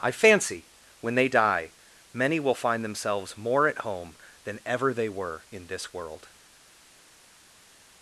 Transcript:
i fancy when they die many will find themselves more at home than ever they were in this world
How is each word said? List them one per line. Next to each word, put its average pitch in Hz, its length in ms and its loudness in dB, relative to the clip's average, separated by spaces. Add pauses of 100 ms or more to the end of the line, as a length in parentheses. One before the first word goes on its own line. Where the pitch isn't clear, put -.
i 117 60 0
fancy 185 580 4 (320)
when 117 140 -4
they 127 160 4
die 104 440 2 (380)
many 135 280 0
will 135 160 2
find 113 280 0
themselves 104 540 -6
more 123 300 2
at 139 140 -2
home 87 360 -8 (280)
than 104 200 -10
ever 123 300 -2
they 113 140 -2
were 90 420 -8
in 90 160 -16
this 92 260 -10
world 82 380 -12 (1700)